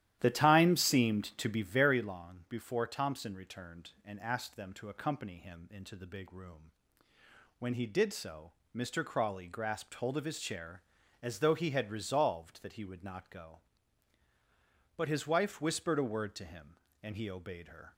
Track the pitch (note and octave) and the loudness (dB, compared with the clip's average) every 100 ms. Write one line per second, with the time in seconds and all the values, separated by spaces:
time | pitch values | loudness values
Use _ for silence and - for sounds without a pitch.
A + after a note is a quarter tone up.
0 | _ _ B2 - D3+ D#3 E3+ E3+ - C3+ | _ _ 2 6 10 10 10 8 6 6
1 | A#2 G#2+ G2+ - A#2 G#2+ F#2 A#2 C#3+ B2+ | 6 2 -2 -4 -2 -2 0 4 6 4
2 | G#2 F2+ F2 F2+ E2+ A#2 - A#2+ A2+ - | 0 -8 -12 -18 -10 -10 -4 -2 -2 -2
3 | C#3 C3 A2+ F#2+ F#2 - F2 E2+ E2+ - | -2 -2 -8 -8 -12 -14 -14 -14 -18 -20
4 | G#2 G#2 A2 B2 - - F#2+ F#2 G#2+ - | -14 -10 -4 -4 -4 -10 -12 -10 -12 -4
5 | D3+ C#3 G2+ E2+ F#2 E2+ F2 G#2 F#2 F#2+ | -4 -4 -8 -12 -14 -14 -14 -14 -14 -14
6 | F2+ G2 F#2 F#2 F#2 D#2+ D#2 _ _ _ | -12 -12 -12 -14 -16 -18 -20 _ _ _
7 | _ _ - - _ _ B2 B2 A#2 C3 | _ _ -20 -20 _ _ -2 -2 0 2
8 | G#3+ - F#2 D#2 D#2+ _ _ A2+ B2 E3+ | 2 0 -8 -10 -14 _ _ -6 -2 -2
9 | D3+ - A2 F#2+ F2+ G2+ A2 G#2+ - - | -2 0 0 -2 -10 -4 -4 -4 -8 -6
10 | A#2+ C#3+ D3 - - F#2+ E2 F2+ _ _ | -2 -2 -4 -6 -6 -8 -10 -14 _ _
11 | _ _ A#2+ A#2 D3+ D#3+ E3+ C3+ G#2 G#2+ | _ _ -8 2 4 4 2 0 0 -4
12 | G2+ C3+ C#3+ E2+ E2 - F#2+ - G2 F#2 | 0 4 4 2 -10 -14 -14 -10 -10 -10
13 | G2 F#2 - F#2 D#2+ D#2+ _ _ _ _ | -10 -10 -12 -16 -16 -20 _ _ _ _
14 | _ _ _ _ _ _ _ _ _ - | _ _ _ _ _ _ _ _ _ -4
15 | D#3 D3+ D3 E3 G3+ - D3+ D#3+ - D3 | 0 0 2 2 2 -2 -2 0 0 0
16 | B2+ G#2+ G#2 - E2 E2 D2 E2+ _ _ | 0 -2 -4 -8 -14 -14 -18 -20 _ _
17 | G#2+ G2+ G#2+ F#2 F2+ F2 E2+ E2 - | -10 -6 -6 -8 -10 -12 -14 -18 -20